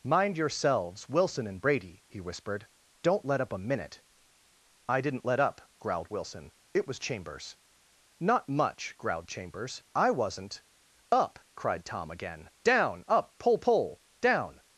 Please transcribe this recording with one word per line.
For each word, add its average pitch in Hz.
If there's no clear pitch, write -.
"Mind 180
yourselves, 127
Wilson 151
and 95
Brady!" 131
he -
whispered. 95
"Don't 190
let 135
up 127
a 98
minute." 104
"I 127
didn't 131
let 123
up," 127
growled 87
Wilson. 85
"It -
was 135
Chambers." -
"Not 220
much!" 139
growled 87
Chambers. 92
"I 214
wasn't" 101
"Up!" -
cried 90
Tom 82
again. 85
"Down! 165
Up! 208
Pull, 226
pull! 170
Down!" 151